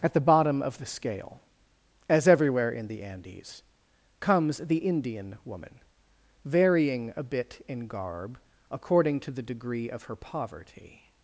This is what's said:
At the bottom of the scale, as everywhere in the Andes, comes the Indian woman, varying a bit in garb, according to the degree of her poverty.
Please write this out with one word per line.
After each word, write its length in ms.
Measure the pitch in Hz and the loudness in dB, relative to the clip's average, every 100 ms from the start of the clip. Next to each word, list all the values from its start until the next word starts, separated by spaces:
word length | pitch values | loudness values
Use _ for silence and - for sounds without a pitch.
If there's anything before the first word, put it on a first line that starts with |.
At 100 | 233 | 2
the 80 | 165 | 2
bottom 420 | 143 160 151 139 | 6 6 6 0
of 160 | 135 - | -2 -6
the 60 | 131 | -12
scale, 540 | - 127 98 - - _ _ _ _ _ _ - | -6 -6 -6 -10 -18 _ _ _ _ _ _ 2
as 180 | 160 156 | 4 8
everywhere 440 | 165 147 123 117 | 8 6 2 0
in 160 | 117 110 | -4 -8
the 160 | 110 | -10
Andes, 580 | 101 95 92 92 - - _ _ _ _ _ _ | -10 -12 -12 -16 -16 -20 _ _ _ _ _ _
comes 380 | - 190 156 143 | 2 4 2 -2
the 200 | 160 160 | -2 0
Indian 600 | 190 165 123 107 98 95 | 2 0 -2 -8 -10 -12
woman, 360 | 131 92 - - _ _ _ _ _ _ | -12 -12 -14 -20 _ _ _ _ _ _
varying 680 | 143 165 185 175 147 123 113 156 | 0 4 6 4 2 0 -6 -8
a 60 | |
bit 400 | 127 135 123 - - | -4 -4 -4 -12 -10
in 180 | 127 113 | -10 -8
garb, 520 | 104 92 87 101 127 _ _ _ | -6 -6 -8 -10 -12 _ _ _
according 480 | 135 - 175 151 143 | -12 2 2 4 0
to 100 | 143 | -4
the 120 | 127 | -10
degree 480 | 117 117 120 120 117 | -8 -8 -6 -6 -6
of 140 | 117 | -8
her 120 | - 110 | -12 -14
poverty. 960 | - 160 113 80 82 - 87 - _ _ | -8 -8 -8 -10 -18 -20 -20 -20 _ _